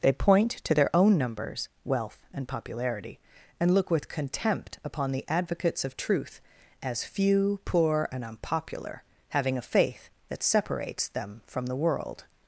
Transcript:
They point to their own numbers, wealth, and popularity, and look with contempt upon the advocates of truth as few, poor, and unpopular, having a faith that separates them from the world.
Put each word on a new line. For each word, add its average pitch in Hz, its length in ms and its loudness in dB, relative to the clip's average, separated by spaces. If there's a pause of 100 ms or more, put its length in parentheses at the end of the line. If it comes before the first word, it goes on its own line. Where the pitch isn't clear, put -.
They 139 100 4
point 202 400 4 (120)
to - 100 0
their 147 220 4
own 196 220 6
numbers, 131 520 -4 (160)
wealth, 120 320 -2 (160)
and 135 140 -6
popularity, 117 720 -6 (400)
and 175 140 4
look 190 180 2
with 160 160 2
contempt - 760 -4
upon 139 260 -2
the 131 160 -2
advocates 170 560 -2
of 135 140 -6
truth - 440 -2 (400)
as 123 220 -4
few, 196 600 2
poor, 156 460 2
and 127 120 -6
unpopular, - 800 -6 (260)
having 131 280 0
a 123 40 -2
faith - 480 0 (200)
that - 140 -6
separates - 680 0
them 110 380 -8
from 123 200 -4
the 127 80 -2
world. 147 500 -2 (240)